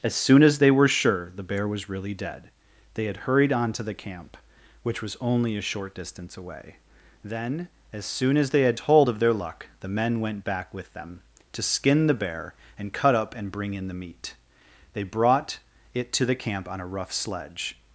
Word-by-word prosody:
As -, -, -1 dB
soon 135 Hz, +2 st, +8 dB
as 150 Hz, -1 st, +8 dB
they 140 Hz, -1 st, +7 dB
were 140 Hz, +1 st, +7 dB
sure 90 Hz, -9 st, +1 dB
the 100 Hz, -, -10 dB
bear 100 Hz, +2 st, -3 dB
was 105 Hz, 0 st, -6 dB
really 95 Hz, +1 st, -7 dB
dead, -, -, -10 dB, 0.5 s
they 110 Hz, -, -3 dB
had 100 Hz, -2 st, -5 dB
hurried 140 Hz, +5 st, +3 dB
on 120 Hz, -3 st, 0 dB
to 115 Hz, -, -6 dB
the 110 Hz, -1 st, -6 dB
camp, 90 Hz, -5 st, -14 dB, 0.5 s
which 120 Hz, -1 st, -4 dB
was 105 Hz, -3 st, -7 dB
only 120 Hz, -2 st, 0 dB
a 105 Hz, -, -5 dB
short 95 Hz, 0 st, -5 dB
distance 90 Hz, -1 st, -12 dB
away. 90 Hz, -2 st, -14 dB, 0.5 s
Then, 120 Hz, +11 st, -6 dB, 0.2 s
as 105 Hz, -3 st, -9 dB
soon 130 Hz, +3 st, +1 dB
as 140 Hz, -3 st, +1 dB
they 145 Hz, -, +5 dB
had 120 Hz, -3 st, +3 dB
told 150 Hz, +1 st, +6 dB
of 115 Hz, -2 st, -2 dB
their 115 Hz, 0 st, +4 dB
luck, 90 Hz, -7 st, -7 dB
the 95 Hz, -, -11 dB
men 110 Hz, +3 st, -1 dB
went 110 Hz, -3 st, -5 dB
back 95 Hz, -2 st, -5 dB
with 95 Hz, -2 st, -12 dB
them 85 Hz, +1 st, -14 dB, 0.3 s
to -, -, -7 dB
skin 150 Hz, +3 st, +3 dB
the 150 Hz, -, +4 dB
bear 85 Hz, -, -7 dB, 0.2 s
and 100 Hz, -1 st, -9 dB
cut 140 Hz, -3 st, +4 dB
up 110 Hz, +1 st, -2 dB
and 100 Hz, -4 st, -8 dB
bring 100 Hz, 0 st, -6 dB
in 95 Hz, -1 st, -7 dB
the 95 Hz, -, -9 dB
meat. 90 Hz, -2 st, -11 dB, 0.6 s
They 105 Hz, -, -5 dB
brought 120 Hz, +9 st, +1 dB, 0.3 s
it 125 Hz, 0 st, -5 dB
to 130 Hz, -, +3 dB
the 130 Hz, 0 st, +1 dB
camp 100 Hz, -7 st, -6 dB
on 95 Hz, 0 st, -8 dB
a -, -, -9 dB
rough 95 Hz, 0 st, -8 dB
sledge. -, -, -5 dB
105 Hz, 210 wpm, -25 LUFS, 95-125 Hz, 0.6 s, soon